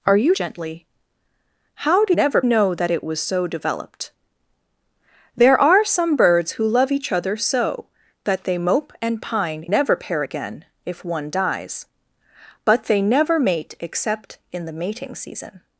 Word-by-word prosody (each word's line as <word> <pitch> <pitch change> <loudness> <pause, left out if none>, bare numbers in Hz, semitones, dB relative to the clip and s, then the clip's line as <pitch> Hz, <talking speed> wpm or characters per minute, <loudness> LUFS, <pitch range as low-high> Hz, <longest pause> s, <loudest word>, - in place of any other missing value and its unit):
"Are 195 0 +6
you 290 - +4
gently. 165 - -6 1.0
"How 375 +7 +5
do 360 -4 +3
never 290 -3 +3
know 215 -7 +3
that 175 0 -2
it 170 - -1
was 160 0 -3
so 180 0 -1
developed? 165 -2 -6 1.3
There 255 +2 +7
are 370 +9 +7
some 345 -6 +1
birds 170 -6 +4
who 220 - -1
love 255 +5 +2
each 280 -5 -2
other 190 +3 -1
so 240 +3 -1 0.4
that 190 -2 -1
they 180 -1 -1
mope 195 - 0
and 230 -1 -3
pine 170 -8 -3
never 275 +8 +3
pair - - -4
again - - -7 0.2
if 180 -1 -8
one 160 -4 -5
dies, 190 +3 -3 0.8
but 220 +3 +3
they 205 -2 +2
never 300 +11 +2
mate 175 - -1
except 215 +6 -4
in 175 -1 -7
the 160 - -9
mating 215 - -7
season. 185 - -10
210 Hz, 155 wpm, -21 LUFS, 175-265 Hz, 1.3 s, There